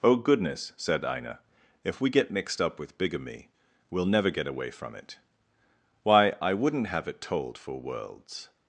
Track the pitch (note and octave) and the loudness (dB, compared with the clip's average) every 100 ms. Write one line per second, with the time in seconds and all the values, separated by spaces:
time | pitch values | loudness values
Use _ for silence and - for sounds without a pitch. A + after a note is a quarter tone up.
0 | A#2 B2 A#2 C3+ E2+ C2+ - - - D#2 | 6 4 4 2 2 -6 -12 -8 -2 -2
1 | C2 B1+ A#1+ A1+ _ _ _ _ G2 - | -2 -6 -8 -16 _ _ _ _ -8 -2
2 | C3+ C3+ - G2 - - E2+ - D2 - | 2 2 2 -4 -6 -4 -4 -4 -14 -4
3 | F#2+ D#2 B1+ A1+ - _ _ _ _ F2+ | -4 -4 -10 -16 -20 _ _ _ _ -2
4 | F#2 G#2+ F#2+ E2+ C#2+ C2 B1+ - A#1+ G#1 | 2 4 2 0 -6 -6 -8 -8 -14 -14
5 | - - _ _ _ _ _ _ _ _ | -20 -20 _ _ _ _ _ _ _ _
6 | G#2 G#2 G#2 - F2+ G2 C#3+ D3+ G2+ E2+ | 6 8 8 2 -2 2 0 0 -2 -4
7 | D#2 - - E2+ B1+ - - C2 B1+ A#1+ | -4 -10 -4 -4 -4 -10 -10 -10 -8 -8
8 | G1+ G1+ - - - _ | -10 -14 -18 -18 -18 _